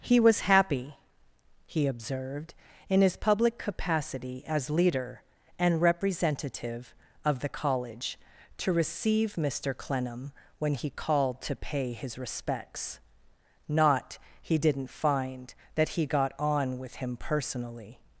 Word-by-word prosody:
He 245 Hz, -1 st, +6 dB
was 230 Hz, -2 st, +7 dB
happy, 150 Hz, -9 st, +4 dB, 0.7 s
he 155 Hz, -2 st, 0 dB
observed, 135 Hz, +5 st, -5 dB, 0.3 s
in 190 Hz, 0 st, +6 dB
his 190 Hz, -2 st, +5 dB
public 230 Hz, +3 st, +3 dB
capacity 150 Hz, -, -3 dB
as 150 Hz, -3 st, -1 dB
leader 140 Hz, -7 st, +1 dB, 0.4 s
and 175 Hz, -2 st, +4 dB
representative 160 Hz, -9 st, 0 dB, 0.3 s
of 150 Hz, -4 st, +1 dB
the 145 Hz, -, -2 dB
College, 125 Hz, -4 st, -2 dB, 0.4 s
to 190 Hz, -, 0 dB
receive 215 Hz, +6 st, +1 dB
Mister 140 Hz, -3 st, -1 dB
Clennam 125 Hz, 0 st, -4 dB, 0.3 s
when 150 Hz, -1 st, 0 dB
he 145 Hz, +2 st, -3 dB
called 135 Hz, -2 st, 0 dB
to -, -, -2 dB
pay 135 Hz, -4 st, -3 dB
his 120 Hz, +1 st, -7 dB
respects; 130 Hz, -2 st, -5 dB, 0.7 s
not 150 Hz, -3 st, +3 dB, 0.2 s
he 160 Hz, -, +1 dB
didn't 140 Hz, -4 st, +1 dB
find 130 Hz, -3 st, -1 dB, 0.2 s
that 155 Hz, 0 st, +3 dB
he 160 Hz, -3 st, -1 dB
got 135 Hz, -1 st, +1 dB
on 145 Hz, -4 st, 0 dB
with 130 Hz, -1 st, -10 dB
him 125 Hz, -2 st, -4 dB
personally. 120 Hz, -5 st, -4 dB
145 Hz, 125 wpm, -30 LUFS, 130-165 Hz, 0.7 s, was